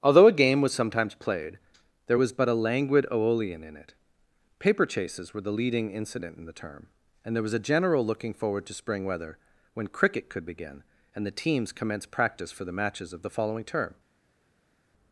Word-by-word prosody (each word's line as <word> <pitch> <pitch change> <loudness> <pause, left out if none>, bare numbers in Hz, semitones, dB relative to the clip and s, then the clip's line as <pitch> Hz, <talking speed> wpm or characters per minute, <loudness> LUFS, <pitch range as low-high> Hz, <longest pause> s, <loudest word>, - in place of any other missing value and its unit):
Although 145 +8 +11
a 225 - +11
game 140 0 +6
was 135 -2 +2
sometimes 115 -4 0
played, - - -5 0.5
there 120 - +4
was 130 0 +3
but 130 -1 +1
a 120 - +3
languid 135 +5 +3
aeolian 110 -7 0
in 80 -1 -16
it. 70 - -21 0.7
Paper - - +4
chases - - -6
were 105 - -7
the 105 +1 -4
leading 115 0 -1
incident 95 -5 -8
in 85 - -15
the 80 - -15
term, - - -16 0.3
and 115 +1 -5
there 115 - +1
was 110 0 -4
a 115 - +1
general 155 - +3
looking 110 0 -4
forward 100 -2 -3
to - - -11
spring 100 -4 -5
weather, 85 -4 -6 0.4
when - - -6
cricket - - +1
could - - -8
begin 75 -5 -13 0.3
and 105 0 -5
the 100 - -5
teams 145 -9 -1
commence 105 -4 -5
practice - - -2
for 100 - -10
the 90 - -9
matches 100 -1 -4
of 90 - -14
the - - -7
following 110 0 -3
term. - - -4
110 Hz, 195 wpm, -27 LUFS, 100-125 Hz, 0.7 s, Although